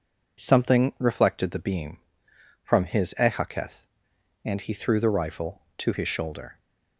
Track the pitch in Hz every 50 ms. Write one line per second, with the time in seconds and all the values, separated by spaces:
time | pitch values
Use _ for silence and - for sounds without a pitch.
0 | _ _ _ _ _ _ _ - - - 131 123 123 - 131 123 127 135 _ _
1 | 127 120 - - 110 95 - - 95 90 - 87 - 98 95 87 78 73 85 -
2 | _ _ _ _ _ _ _ _ - _ _ _ _ - 120 98 90 - - 107
3 | 92 - - - 120 117 - - 87 - - - - - - - _ _ _ _
4 | _ _ _ _ _ _ _ _ _ 117 101 98 - - 104 - - - 113 107
5 | 110 113 104 92 80 78 - - 85 82 95 _ _ _ _ - - 123 101 -
6 | 90 - - - 82 80 76 - 64 58 - _ _ _ _ _ _ _ _